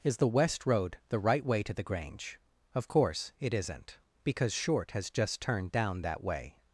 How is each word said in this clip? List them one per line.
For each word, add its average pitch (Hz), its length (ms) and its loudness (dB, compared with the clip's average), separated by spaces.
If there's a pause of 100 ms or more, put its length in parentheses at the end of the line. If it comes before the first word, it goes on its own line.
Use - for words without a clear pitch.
Is 135 140 0
the 123 160 4
west 147 320 2
road 104 320 2 (120)
the 113 100 0
right 123 260 4
way 117 160 2
to 101 140 -4
the 98 80 -4
Grange?"" - 560 -6 (360)
Of 127 120 -2
course 107 520 2
it 131 140 -2
isn't." 87 460 -6 (240)
"Because 127 280 0
Short - 420 -2
has 98 180 -4
just - 320 -2
turned 95 320 -2
down 98 300 0
that 82 200 -4
way." 76 360 -6 (140)